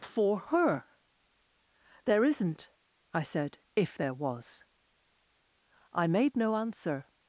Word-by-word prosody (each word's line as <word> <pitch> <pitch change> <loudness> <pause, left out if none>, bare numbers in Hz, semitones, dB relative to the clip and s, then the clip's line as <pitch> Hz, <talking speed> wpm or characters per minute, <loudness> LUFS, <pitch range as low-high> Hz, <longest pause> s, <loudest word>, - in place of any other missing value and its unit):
"For 210 -2 +1
her?" 330 - +2 1.2
"There 215 -3 +5
isn't," 210 - 0 0.4
I 165 - +1
said. 145 0 -4 0.2
"If 205 -6 +1
there 135 -2 -2
was?" 125 -4 -6 1.3
I 175 -1 +2
made 250 - +3
no 220 -2 +2
answer. 175 -11 -4
200 Hz, 105 wpm, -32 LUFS, 150-225 Hz, 1.3 s, There